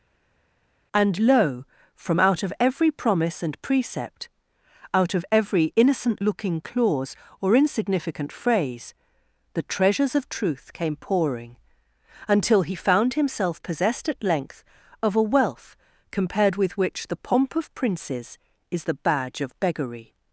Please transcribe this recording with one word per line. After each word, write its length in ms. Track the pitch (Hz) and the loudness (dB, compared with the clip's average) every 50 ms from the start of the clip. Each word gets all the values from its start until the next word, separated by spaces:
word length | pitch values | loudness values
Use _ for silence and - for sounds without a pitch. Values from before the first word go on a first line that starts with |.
| _ _ _ _ _ _ _ _ _ _ _ _ _ _ _ _ _ _ | _ _ _ _ _ _ _ _ _ _ _ _ _ _ _ _ _ _
And, 280 | - 208 202 202 175 180 | 0 2 2 2 2 2
lo, 440 | 220 240 269 254 190 147 127 123 135 _ _ _ _ _ _ | 4 4 6 4 4 2 0 -6 -12 _ _ _ _ _ _
from 240 | _ - - 165 175 | _ -4 -2 2 4
out 240 | 180 190 185 - | 4 2 2 0
of 100 | - 175 190 _ | -4 -8 -2 _
every 320 | 240 262 254 - 320 320 | 0 0 2 2 0 0
promise 540 | - - - 240 196 165 160 170 - - - | 0 0 0 0 2 2 0 -2 -2 -4 -6
and 160 | 156 143 _ | -6 -6 _
precept, 680 | - - 269 269 240 - - 147 120 - _ _ - - _ _ _ _ _ _ _ _ _ _ - - | -4 0 0 0 0 -2 -6 -8 -8 -8 _ _ -20 -20 _ _ _ _ _ _ _ _ _ _ -10 -2
out 220 | - 190 185 180 - | 0 0 2 2 0
of 100 | 180 - - | -4 -2 0
every 420 | 220 220 208 - - 180 160 160 _ | 0 0 0 2 0 0 0 2 _
innocent 440 | 220 240 269 262 - - 247 202 - | 4 4 4 4 2 0 -2 -2 0
looking 400 | 202 208 185 - - 190 170 160 | -2 -2 -2 -2 -4 -4 -4 -4
clause 540 | - - - 247 240 214 156 131 135 - - - - - - _ | -6 -6 -2 0 0 2 0 0 -2 -6 -10 -18 -20 -20 -12 _
or 140 | - 190 214 | 0 2 4
insignificant 800 | 269 294 294 - - 190 214 190 175 - 175 - - 147 139 | 4 4 2 0 -2 -2 -2 -2 -2 -2 -6 -6 -6 -8 -8
phrase, 600 | - - - 247 240 202 151 127 123 117 - - _ _ _ _ _ _ _ _ _ _ _ _ | -8 -4 0 0 2 2 0 -2 -6 -10 -14 -20 _ _ _ _ _ _ _ _ _ _ _ _
the 100 | _ 165 | _ -8
treasures 540 | - - - - 190 196 202 - 277 262 - | -6 -6 -2 2 2 2 4 2 0 0 0
of 120 | 285 - _ | -2 -2 _
truth 440 | - - 220 180 139 - _ - | -8 -4 -2 -2 -2 -4 _ -20
came 240 | - - 175 156 151 | -8 -4 -4 -4 -4
pouring, 600 | - - - 196 180 165 147 127 117 120 117 120 _ _ _ _ _ _ _ _ _ _ _ - - - | -6 -6 -2 0 0 0 0 -2 -6 -8 -14 -18 _ _ _ _ _ _ _ _ _ _ _ -20 -16 0
until 360 | - 208 208 - - 233 196 | 2 2 2 4 4 4 2
he 120 | 165 139 185 | 4 0 -6
found 400 | - - - 180 196 233 254 - | -4 0 2 2 2 2 0 0
himself 480 | 302 294 262 - - 202 175 160 - | 0 -2 -2 -2 -2 -2 -2 -2 -6
possessed 460 | - - 165 - 175 214 240 - - 311 | -6 -8 -2 0 0 -2 -2 -2 -4 -6
at 140 | 294 _ | -4 _
length 420 | - 196 165 143 135 - - - _ _ _ _ _ _ - _ | 0 0 0 0 -2 -8 -16 -20 _ _ _ _ _ _ -10 _
of 140 | - 214 190 | -2 0 2
a 80 | 220 | 0
wealth 540 | 220 208 226 277 240 165 - - - - - _ _ _ _ _ _ _ | 0 2 2 2 2 2 -4 -8 -20 -20 -20 _ _ _ _ _ _ _
compared 460 | - 202 190 180 - 208 208 196 180 | -4 -2 -2 -2 0 2 2 2 2
with 200 | 196 196 180 - | 2 -2 -2 0
which 300 | - 185 - _ - - | -2 -2 -2 _ -8 -8
the 100 | - 175 | -8 -8
pomp 380 | - - - - 254 269 - - | -8 -2 0 2 2 2 0 -2
of 180 | 320 302 - | -6 -6 -6
princes 640 | _ - 269 220 185 165 - - 139 123 120 - - _ _ _ _ _ _ _ | _ -4 -2 -2 -2 -4 -6 -8 -8 -8 -8 -14 -20 _ _ _ _ _ _ _
is 180 | - 165 - | -6 -4 -4
the 100 | - 143 | -4 -6
badge 480 | - _ 180 156 139 131 127 - - | -2 _ 0 0 0 -2 -6 -6 -6
of 160 | 147 127 _ _ | -6 -6 _ _
beggary. 540 | 196 180 160 - 139 123 120 117 113 _ _ _ _ _ | -2 -2 -2 -2 -6 -6 -8 -12 -14 _ _ _ _ _